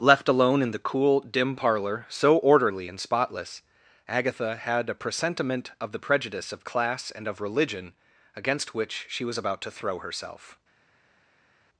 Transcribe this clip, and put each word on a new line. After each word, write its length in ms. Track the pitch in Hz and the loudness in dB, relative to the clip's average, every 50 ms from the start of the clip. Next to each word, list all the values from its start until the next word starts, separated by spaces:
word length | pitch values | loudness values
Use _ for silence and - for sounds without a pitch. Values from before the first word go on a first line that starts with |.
Left 260 | 113 139 139 - - | 8 8 6 6 6
alone 360 | - 135 127 127 127 135 143 135 | 2 4 6 6 6 4 2 2
in 80 | 117 | 0
the 80 | 107 107 | -4 -4
cool, 400 | _ - - 135 135 143 139 139 | _ -2 0 2 4 4 4 2
dim 360 | 131 113 - 127 127 135 135 | 0 0 0 0 0 0 -2
parlor, 520 | 123 131 120 110 104 98 101 104 120 117 - | 0 0 2 2 2 0 -4 -4 -6 -8 -12
so 280 | - - - 143 160 | -4 2 6 6 6
orderly 520 | 165 - 139 147 139 123 107 98 95 90 | 6 8 8 8 8 6 4 0 -2 -8
and 140 | 87 92 98 | -10 -10 -12
spotless, 640 | - - 117 117 127 - 101 95 87 - - - _ _ _ _ _ _ _ _ _ | -4 -2 0 0 0 -2 -4 -10 -10 -10 -16 -20 _ _ _ _ _ _ _ _ _
Agatha 480 | - 110 123 123 127 120 - 123 110 113 | -4 -4 -2 -2 -2 -4 -2 -4 -4 -4
had 340 | 113 - 120 120 120 117 113 | -6 -2 0 0 0 0 -2
a 60 | 104 | -6
presentiment 800 | _ - 117 - - - 170 175 - 156 127 131 127 120 - - _ | _ -6 -6 -4 -2 -2 -2 -2 -2 -2 -2 -2 -4 -6 -10 -10 _
of 100 | 113 107 | -10 -8
the 80 | 107 107 | -8 -10
prejudice 540 | - - 143 139 - 113 101 92 - - 104 | 0 0 0 0 0 -4 -8 -8 -8 -10 -12
of 120 | - _ | -14 _
class 460 | - - 120 117 117 127 131 - - | -4 -2 -2 0 0 -2 -6 -8 -14
and 180 | - 107 110 | -12 -8 -8
of 140 | 107 101 104 | -8 -6 -6
religion 520 | 104 101 107 135 160 131 107 92 90 87 _ _ _ _ _ _ _ _ _ | -6 -2 0 0 0 0 -2 -10 -12 -14 _ _ _ _ _ _ _ _ _
against 400 | 107 101 131 139 143 - - - | -6 -2 -2 -2 -2 -4 -6 -4
which 320 | 113 110 - - - - - | -4 -4 -4 -6 -12 -10 -10
she 160 | - - 127 | -8 -6 -6
was 140 | 120 110 113 | -4 -4 -4
about 200 | 101 104 98 - | -2 -4 -4 -4
to 100 | - - | -8 -12
throw 260 | - - - 101 95 | -12 -6 -6 -6 -4
herself. 640 | 85 85 87 - - - 85 87 - - - - _ _ _ _ _ _ _ _ _ _ _ _ _ _ _ _ _ _ _ _ _ _ _ _ | -4 -8 -10 -10 -10 -10 -12 -14 -18 -20 -20 -20 _ _ _ _ _ _ _ _ _ _ _ _ _ _ _ _ _ _ _ _ _ _ _ _